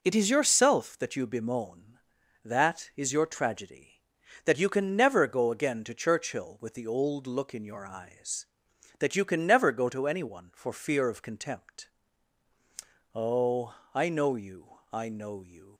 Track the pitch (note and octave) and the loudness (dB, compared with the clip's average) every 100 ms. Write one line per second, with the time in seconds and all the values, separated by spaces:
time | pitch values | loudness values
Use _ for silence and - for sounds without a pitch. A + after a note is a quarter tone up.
0 | F#3 G#3+ G3+ C#4+ - - C4+ F#3+ - - | 2 2 4 4 4 6 6 4 0 -8
1 | B2 C#3 B2 A#2+ A2+ B2 G2 F2 G2+ A#2+ | -6 -4 -4 -4 -2 -4 -4 -14 -20 _
2 | _ _ _ _ A2 A#2+ D#3+ E3 - - | _ _ _ _ -2 2 2 0 -14 -6
3 | C3+ D3 D#3+ - B2+ - G2+ - C#2 _ | -2 0 0 0 -2 -2 -12 -18 -20 _
4 | _ _ _ - - D3+ G3 G3+ G3 G3 | _ _ _ -4 2 2 4 2 0 4
5 | C4+ B3 C3+ C3 A#2 A2+ C#3+ A#2 A2 A#2 | 4 6 2 4 2 2 -2 -2 -8 -4
6 | E3 E3 - A#2+ A2 G#2+ A2+ - A2+ B2 | 0 0 0 -8 -8 -12 -12 -10 -4 -2
7 | C#3+ C#3+ C3 B2+ C3+ A#2+ G#2 G#2 G2 F#2+ | 0 -2 -4 -4 -4 -10 -10 -12 -12 -14
8 | F2+ - - - - _ _ _ - _ | -16 -18 -10 -10 -12 _ _ _ -20 _
9 | C#3+ F#3+ G3 E3+ E3+ B3 F#3 A#2 B2 C3 | 0 0 0 0 4 6 6 2 -2 0
10 | C#3 F3+ C#3+ G2+ F2 _ B2+ - - C#3+ | -4 -4 -6 -12 -18 _ -10 -8 -2 0
11 | B2+ G#2 - G#2+ D3 A2+ _ - - _ | 0 -2 -12 -10 -10 -10 _ -20 -20 _
12 | _ _ _ _ _ _ _ - - _ | _ _ _ _ _ _ _ -20 -20 _
13 | _ A2+ A2+ B2 B2 B2 A#2 - _ C3 | _ -4 -2 2 0 0 -6 -16 _ -4
14 | E3+ D#3+ C#3+ B2 G2 F#2 - - _ A2+ | -2 2 0 0 -8 -16 -20 -20 _ -8
15 | A2+ G#2+ G#2+ G2+ F2+ F2 G2 | -6 -8 -8 -10 -12 -20 -20